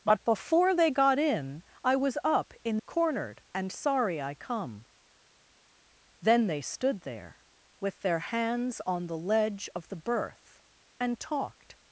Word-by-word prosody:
But 215 0 +4
before 330 - +4
they 330 -2 +5
got 275 0 +5
in 160 - 0 0.2
I 255 +1 +5
was 270 +1 0
up 310 - +2
in 225 -2 0
cornered, 330 -4 -1
and 190 0 -3
sorry 245 - 0
I 140 +1 -5
come. 130 - -6 1.4
Then 230 +1 +6
they 155 -5 -2
stood 255 - -1
there, 110 - -12 0.3
with 200 -1 -4
their 170 -4 +1
hands 235 +5 -2
on 175 -1 -2
the 165 -1 -5
ledge 205 +3 0
of 175 -2 -8
the 195 - -7
berth, 235 +8 -5 0.4
and 245 -1 -1
talked. 290 -3 -6
220 Hz, 145 wpm, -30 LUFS, 175-265 Hz, 1.4 s, Then